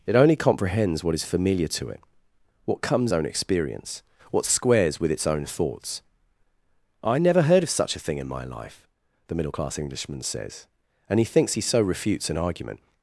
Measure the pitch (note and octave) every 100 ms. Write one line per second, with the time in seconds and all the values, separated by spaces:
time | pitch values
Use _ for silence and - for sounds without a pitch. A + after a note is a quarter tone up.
0 | - A#2 D3+ D#3 C3+ G2+ F#2 G#2+ G#2 D#2+
1 | E2+ E2 - F2 F#2 F#2+ D2+ - B1 -
2 | _ _ _ _ _ _ - G#2 - B2+
3 | A#2+ E2+ D2 - - F2+ D2 G1+ - -
4 | _ _ - - - - B2 A#2 E2+ C#2+
5 | D#2+ D2+ D#2+ D2+ D2 - D#2 A1 - -
6 | _ _ _ _ _ _ _ _ _ _
7 | G#2+ C3 F3 F3 D3+ F#3 E3+ - - -
8 | - C#2+ C2+ C2 B1+ A#1 A1+ - _ _
9 | _ _ _ E2 D2+ - C#2 - C#2+ C2+
10 | - C#2 - A#1 G1+ - - _ _ _
11 | _ G#2 A2+ E3 C#3+ A2+ - A#2+ G2 E2+
12 | G#2+ F#2+ - D#2+ F2 E2+ A#1 G1+ _ _